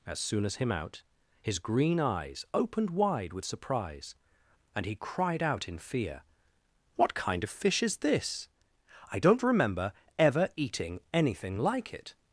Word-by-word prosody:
As - - -6
soon 105 -1 0
as 100 -2 -2
him 130 -3 0
out, 85 -7 -6 0.4
his 105 -5 -2
green 145 - +2
eyes 90 - -2
opened 220 -2 +1
wide 185 - +1
with 95 +1 -7
surprise, 100 - -5 0.6
and - - -2
he 105 +2 -4
cried 170 - -2
out 145 -8 0
in 85 -2 -9
fear: 80 - -5 0.7
"What - - +3
kind 90 -1 -1
of - - -3
fish 200 +2 +2
is 220 -4 +2
this? - - 0 0.6
I - - -2
don't 245 +3 +7
remember 105 - +3 0.3
ever 160 +4 +5
eating 90 - -4
anything 115 - +1
like 225 - 0
it." - - -12
130 Hz, 155 wpm, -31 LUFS, -, 0.7 s, don't